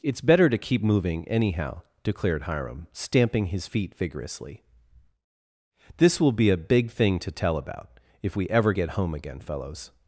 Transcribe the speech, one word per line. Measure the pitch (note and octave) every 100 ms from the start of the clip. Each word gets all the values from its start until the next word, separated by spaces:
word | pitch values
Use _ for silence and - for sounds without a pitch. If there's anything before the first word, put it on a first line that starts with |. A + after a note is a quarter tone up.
"It's | D3+ B2
better | C#3 F3 E3+
to | A2+
keep | - B2
moving, | G#2+ G#2 F2 E2 E2
anyhow," | A2+ G#2+ D#2+ C#2+ F2 - _
declared | - G2 G2 D#2
Hiram, | D2+ D2+ B1 C2+ D#2+
stamping | - - C3+ A#2 A2+ F#2+
his | F#2
feet | - A2 F#2
vigorously. | _ F2 D2 B1 - C2 - _ _ _ - _ _ _ _ _ _ _ _ _ -
"This | E3+ -
will | D3+
be | A2+ G#2+
a | F2+
big | D#2+ B2 A#2+
thing | - G#2+ F2+
to | -
tell | - F2+ D#2+
about | C2 G1+ - - _ _
if | G2 G2+
we | F#2
ever | A2+ G#2+
get | F#2 E2
home | G2+ F2+
again, | D2+ C#2 C2+
fellows." | C2+ C#2+ C2 D#2 - _